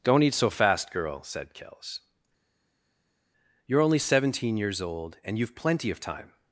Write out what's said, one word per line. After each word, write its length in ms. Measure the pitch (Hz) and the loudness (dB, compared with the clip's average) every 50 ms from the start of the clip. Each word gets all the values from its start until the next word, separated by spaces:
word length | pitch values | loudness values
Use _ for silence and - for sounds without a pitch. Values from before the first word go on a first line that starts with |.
| _ | _
"Don't 200 | 127 127 147 147 | 4 4 4 4
eat 100 | 143 - | 2 2
so 160 | - 123 110 | 0 0 0
fast, 400 | - - 110 101 92 85 - - | 2 4 4 4 4 2 -2 -6
girl," 300 | - 92 82 78 71 69 | -6 -4 -4 -4 -6 -8
said 320 | - - - - 69 - _ | -12 -12 -10 -10 -12 -12 _
Kells. 480 | - - - - _ - - - - _ _ _ _ _ _ _ _ _ _ _ _ _ _ _ _ _ _ _ _ _ _ _ _ _ _ _ _ _ _ _ _ _ - | -18 -18 -18 -18 _ -16 -16 -16 -16 _ _ _ _ _ _ _ _ _ _ _ _ _ _ _ _ _ _ _ _ _ _ _ _ _ _ _ _ _ _ _ _ _ 0
"You're 140 | 123 147 | 2 4
only 180 | 156 156 160 147 | 4 4 4 2
seventeen 580 | - - 143 135 135 139 123 - - 117 110 107 | 2 4 2 4 4 2 -2 -2 -2 -2 0 0
years 240 | 104 101 98 95 | -2 -2 -4 -4
old 360 | 92 87 82 82 80 82 80 _ | -6 -6 -6 -8 -8 -10 -14 _
and 160 | - 95 104 110 | -8 -6 -2 -2
you've 160 | 120 110 _ | -4 -4 _
plenty 380 | - - 160 165 160 - 110 | -4 -2 -2 -2 0 -2 -4
of 80 | 87 - | -6 -6
time... 320 | - - 76 71 71 - _ _ _ _ | -8 -10 -10 -10 -14 -20 _ _ _ _